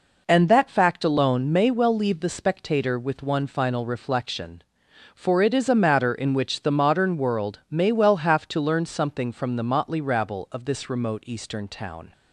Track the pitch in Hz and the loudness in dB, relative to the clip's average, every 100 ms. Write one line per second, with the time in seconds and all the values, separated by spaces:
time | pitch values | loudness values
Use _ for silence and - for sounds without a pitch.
0 | _ _ - 170 170 240 262 - 175 - | _ _ 2 4 6 4 4 2 2 2
1 | 165 147 135 127 135 170 233 240 233 220 | 0 2 2 2 0 2 2 2 0 2
2 | 202 165 170 - 190 185 - 147 131 123 | 0 -2 -4 -2 -2 -2 -2 -2 0 -4
3 | 127 127 139 139 139 - 127 123 117 120 | -4 -6 -4 -2 -2 -2 -2 -2 -4 -6
4 | - 127 - - 82 85 _ _ _ - | -2 -4 -4 -10 -10 -14 _ _ _ -20
5 | - _ - 180 214 262 254 233 175 139 | -20 _ 0 2 4 2 2 4 4 4
6 | 123 120 139 135 127 - 151 143 143 165 | 2 0 -2 0 -2 -2 -2 2 2 2
7 | 190 165 131 113 104 104 _ 156 190 226 | 0 0 -2 -2 -4 -8 _ -2 0 4
8 | 208 196 165 156 - 165 147 165 170 - | 4 4 2 0 0 -2 0 0 -2 -4
9 | 147 - 123 - 127 120 117 139 - 160 | -4 -2 -6 -4 -4 -2 0 -2 -2 -4
10 | 139 120 107 98 - 123 123 135 - 123 | -2 -2 -2 -6 -8 -10 -6 -6 -4 -4
11 | 117 107 - 113 - 110 101 - 98 82 | -4 -6 -8 -12 -8 -8 -8 -10 -10 -10
12 | 85 _ _ | -16 _ _